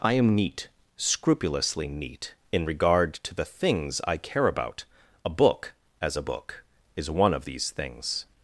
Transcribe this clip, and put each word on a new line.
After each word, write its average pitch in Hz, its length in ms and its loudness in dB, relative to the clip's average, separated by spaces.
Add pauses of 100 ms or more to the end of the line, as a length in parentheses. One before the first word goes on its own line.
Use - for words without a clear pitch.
I 113 100 4
am 117 220 6
neat, - 340 -2 (260)
scrupulously 76 920 0
neat, 71 440 -8 (180)
in 85 160 2
regard 85 480 4
to - 180 -12
the 80 120 -4
things 82 600 -2
I 85 120 0
care 139 300 -2
about; 60 380 -4 (400)
a 85 40 0
book, 82 440 2 (300)
as 76 120 -2
a 73 60 -2
book, - 420 -8 (320)
is 76 140 -6
one 90 240 4
of 71 140 -4
these 65 260 -8
things. 62 540 -8 (180)